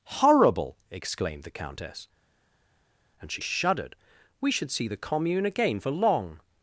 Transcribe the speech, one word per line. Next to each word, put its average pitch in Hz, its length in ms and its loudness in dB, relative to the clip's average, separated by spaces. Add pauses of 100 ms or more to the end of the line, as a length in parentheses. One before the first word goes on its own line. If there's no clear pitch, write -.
"Horrible!" 135 720 4 (120)
exclaimed 82 540 -6
the 80 80 -14
countess, 76 560 -12 (1120)
and - 100 -14
she - 100 -8
shuddered, 143 560 -2 (460)
"we 277 100 0
should 147 200 -4
see 117 180 -4
the 98 80 -4
Commune 170 480 -2
again 196 360 0
for 135 120 -4
long." 139 500 0 (220)